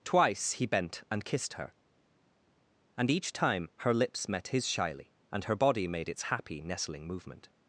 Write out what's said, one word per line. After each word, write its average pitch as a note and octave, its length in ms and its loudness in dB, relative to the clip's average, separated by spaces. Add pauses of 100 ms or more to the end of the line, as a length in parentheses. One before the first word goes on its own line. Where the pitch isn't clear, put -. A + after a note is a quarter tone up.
Twice D#3 500 4
he C3 120 0
bent F#2 440 0
and G#2+ 160 -2
kissed - 280 -4
her, D#2 200 -10 (1200)
and B2 140 4
each F3+ 220 0
time G2 440 0
her A#2+ 160 2
lips - 360 2
met F#2+ 200 -4
his B2+ 180 0
shyly D#2+ 460 -2 (180)
and G2+ 140 -4
her A2 100 0
body A2 320 4
made E2+ 220 -2
its - 140 -6
happy, - 380 -4
nestling D#2+ 460 -8
movement. F2 420 -10 (200)